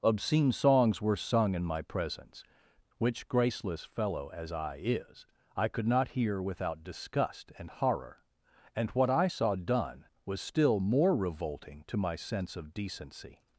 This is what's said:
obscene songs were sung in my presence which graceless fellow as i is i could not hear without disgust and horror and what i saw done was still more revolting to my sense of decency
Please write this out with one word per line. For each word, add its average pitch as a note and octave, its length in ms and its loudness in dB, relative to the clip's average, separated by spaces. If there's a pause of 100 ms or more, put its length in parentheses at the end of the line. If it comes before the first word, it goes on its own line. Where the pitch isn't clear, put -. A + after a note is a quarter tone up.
obscene B2+ 480 4
songs B2+ 500 4
were G#2 140 2
sung G#2+ 380 2
in F2 100 -2
my D#2+ 180 -2
presence - 640 -6 (540)
which A#2+ 300 -2
graceless A#2+ 560 0
fellow E2 460 -4
as E2+ 220 -8
i D#2 300 -4
is - 460 -4 (280)
i G#2 120 2
could G#2+ 200 -2
not B2+ 220 2
hear G#2 320 0
without F2+ 420 -4
disgust - 760 -4
and F2+ 120 -10
horror F2 540 -2 (520)
and A2 160 0
what B2+ 180 4
i D3+ 180 4
saw A2+ 300 0
done E2+ 500 -2 (180)
was G2 160 -4
still C3 400 2
more C3+ 360 4
revolting D#2 720 -4
to G#2+ 100 -2
my F2 180 0
sense F#2+ 400 -4
of D#2+ 160 -8
decency - 720 -10 (160)